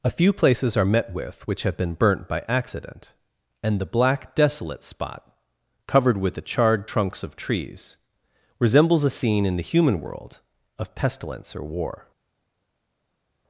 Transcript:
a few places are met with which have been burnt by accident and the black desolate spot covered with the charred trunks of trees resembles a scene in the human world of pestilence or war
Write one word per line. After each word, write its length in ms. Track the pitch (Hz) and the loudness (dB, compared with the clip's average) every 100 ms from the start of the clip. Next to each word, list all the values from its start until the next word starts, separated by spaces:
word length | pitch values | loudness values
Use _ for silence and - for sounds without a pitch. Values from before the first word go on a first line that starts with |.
a 60 | 127 | -2
few 240 | - 180 | 2 2
places 420 | 196 147 123 123 | 4 4 4 0
are 100 | - | 2
met 280 | 95 113 - | 2 2 0
with 320 | 90 62 - | -8 -8 -10
which 160 | - 98 | -6 -2
have 160 | 101 87 | -2 -2
been 160 | 87 | -4
burnt 340 | 82 110 98 87 | 2 2 2 -2
by 160 | 80 - | -6 -2
accident 640 | 123 123 - - - - _ _ _ _ _ | -4 -4 -10 -12 -18 -20 _ _ _ _ _
and 180 | 110 101 | -2 -2
the 60 | |
black 480 | 92 117 127 135 - | -2 2 2 0 -4
desolate 500 | - 147 - 80 69 | 2 2 2 -6 -8
spot 480 | - - - - _ _ _ _ _ _ | -12 -8 -10 -10 _ _ _ _ _ _
covered 320 | - 139 123 101 | 0 2 4 2
with 160 | 92 | 0
the 80 | 92 | -4
charred 480 | - - 113 110 101 | -6 2 2 2 -2
trunks 340 | - 98 - | -2 -2 -4
of 140 | 90 | -10
trees 640 | - - 104 62 - - - _ _ _ _ _ _ | -10 -4 -4 -4 -12 -16 -18 _ _ _ _ _ _
resembles 440 | 117 131 165 165 | 4 6 6 4
a 60 | 143 | 2
scene 360 | - 120 104 | 0 2 2
in 120 | 98 90 | 2 0
the 60 | |
human 360 | - 165 156 90 | 0 2 4 2
world 400 | 71 50 - - _ _ _ - | -4 -12 -14 -20 _ _ _ -10
of 180 | - | -10
pestilence 580 | - 135 - 80 58 50 | -2 -4 -2 -8 -10 -10
or 100 | - | -10
war 420 | 76 82 78 - - _ _ _ _ _ _ _ _ _ _ _ _ _ | -6 -4 -6 -8 -18 _ _ _ _ _ _ _ _ _ _ _ _ _